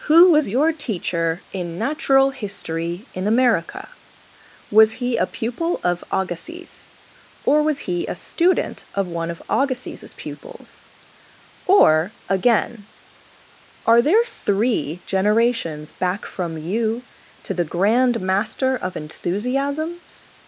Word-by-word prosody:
Who 340 +4 +8
was 305 -7 +3
your 280 +10 +3
teacher 175 - -2
in 175 -3 -5
Natural 270 +1 +2
History 175 -5 -4
in 185 +2 -3
America? 230 - +1 0.8
Was 220 +1 +6
he 245 0 -2
a - - +1
pupil 250 +10 -2
of 175 0 0
Agassiz, 250 - -5 0.5
or 300 +1 +4
was 300 -2 0
he 175 -1 -2
a - - -3
student 350 - 0
of 195 -2 0
one 170 -1 -3
of 170 - -7
Agassiz's 260 -2 -2
pupils? - - -11 0.7
Or, 180 - +4
again, 205 +2 +1 1.0
are 230 +1 +6
there 390 - +4
three 200 - -1
generations 195 -6 +1
back 185 +3 -2
from 170 -3 -4
you 220 +9 -2 0.4
to - - -4
the 175 -1 0
grand 230 +8 +2
master 215 +8 0
of 185 -4 -5
enthusiasms? 275 - -3
220 Hz, 115 wpm, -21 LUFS, 180-270 Hz, 1.0 s, Who